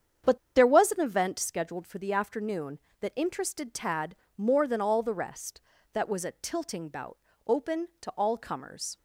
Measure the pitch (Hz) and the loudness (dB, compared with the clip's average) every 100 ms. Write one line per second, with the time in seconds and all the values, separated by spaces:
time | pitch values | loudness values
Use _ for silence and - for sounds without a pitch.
0 | _ _ - 254 _ - 247 294 403 392 | _ _ 0 0 _ 6 8 8 6 2
1 | 285 190 185 - - 180 170 170 175 190 | 0 2 0 -2 -6 -4 -6 -8 -10 -8
2 | 196 196 208 226 214 190 143 147 _ _ | -2 -2 -2 -4 -4 -4 -4 -10 _ _
3 | 202 247 339 - 370 - 262 - 202 160 | -6 -2 -2 -2 -6 -6 -10 -6 -2 -2
4 | 160 - _ - 214 277 285 226 202 220 | -4 -10 _ -4 2 2 2 0 2 2
5 | 226 185 139 - - - _ _ _ 220 | 0 -4 -6 -8 -14 -16 _ _ _ -6
6 | - 190 170 - - 339 311 180 160 143 | -2 -2 -4 -8 -6 -6 -6 -8 -8 -10
7 | 131 - _ _ - 277 302 320 349 _ | -12 -16 _ _ 0 0 0 -4 -6 _
8 | - - 208 240 - 139 131 165 - - | -12 -2 -2 -2 -6 -10 -10 -10 -10 -10